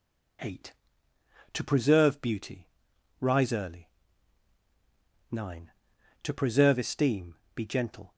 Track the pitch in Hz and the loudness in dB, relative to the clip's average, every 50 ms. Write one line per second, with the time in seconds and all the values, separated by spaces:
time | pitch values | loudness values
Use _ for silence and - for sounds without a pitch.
0 | _ _ _ _ _ _ _ - - 110 92 - - - _ _ _ _ _ _ | _ _ _ _ _ _ _ -10 -10 -10 -10 -10 -16 -20 _ _ _ _ _ _
1 | _ _ _ _ _ _ _ - - _ - - 110 - 143 135 110 135 151 160 | _ _ _ _ _ _ _ -20 -20 _ -10 -10 -2 0 0 2 4 6 6 6
2 | 156 147 - - - 120 110 98 - - 98 95 - _ _ _ _ _ _ _ | 6 4 2 0 -4 -4 -4 -4 -6 -12 -16 -18 -18 _ _ _ _ _ _ _
3 | _ _ _ _ 127 127 127 139 131 120 123 107 98 87 85 90 85 _ _ _ | _ _ _ _ -2 2 2 2 2 2 0 -4 -4 -6 -10 -14 -20 _ _ _
4 | _ _ _ _ _ _ _ _ _ _ _ _ _ _ _ _ _ _ _ _ | _ _ _ _ _ _ _ _ _ _ _ _ _ _ _ _ _ _ _ _
5 | _ _ _ _ _ _ 123 113 107 92 87 82 85 - _ _ _ _ _ _ | _ _ _ _ _ _ -8 -8 -6 -8 -10 -14 -16 -20 _ _ _ _ _ _
6 | _ _ _ _ - - 143 - 139 123 110 135 143 143 131 120 117 - - - | _ _ _ _ -10 -10 -6 -4 -4 0 4 6 6 6 4 2 -2 -6 -2 0
7 | 151 139 110 95 90 87 - _ _ _ _ - 113 107 - 131 120 110 - - | 0 0 0 -2 -6 -12 -18 _ _ _ _ -8 -8 -4 -2 -2 -2 -4 -8 -14
8 | 82 - _ | -20 -18 _